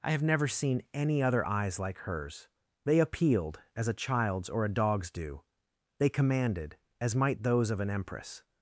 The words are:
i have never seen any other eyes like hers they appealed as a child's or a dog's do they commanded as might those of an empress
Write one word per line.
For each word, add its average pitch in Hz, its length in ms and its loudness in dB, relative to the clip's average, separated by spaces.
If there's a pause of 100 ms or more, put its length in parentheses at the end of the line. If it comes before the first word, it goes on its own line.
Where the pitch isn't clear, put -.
i 147 80 0
have 151 120 0
never 156 240 2
seen 131 360 0 (100)
any 147 280 0
other 123 240 2
eyes 101 340 -2
like 95 200 -4
hers 76 500 -8 (360)
they 156 160 6
appealed 123 600 2 (160)
as 113 120 -2
a 113 60 0
child's 107 540 -2
or 110 160 0
a 104 80 0
dog's 107 380 0
do 73 320 -8 (560)
they 143 100 4
commanded 127 680 0 (240)
as 120 160 0
might 131 260 0
those 120 280 2
of 101 100 -2
an 101 100 -2
empress - 540 -8 (180)